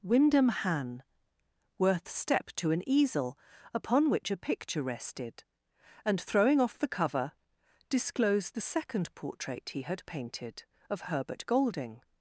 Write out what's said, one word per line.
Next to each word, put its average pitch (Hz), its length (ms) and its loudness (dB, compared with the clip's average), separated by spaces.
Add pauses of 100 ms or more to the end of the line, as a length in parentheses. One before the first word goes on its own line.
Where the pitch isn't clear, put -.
Wyndham 262 460 6
Han 139 540 -2 (720)
worth 185 320 0
stepped - 460 -4
to 156 160 0
an 165 180 2
easel 247 480 2 (340)
upon 294 380 2
which - 220 0
a 196 60 -2
picture - 440 -4
rested, 123 640 -8 (600)
and 202 160 0
throwing 233 400 4
off 247 200 0
the 277 80 0
cover, 143 460 -2 (540)
disclosed 208 680 0
the 226 80 -6
second - 560 -4
portrait - 560 -8
he 139 120 -6
had 165 220 -6
painted 123 600 -10 (260)
of 196 180 -6
Herbert 143 380 -4
Golding. 160 560 -2 (180)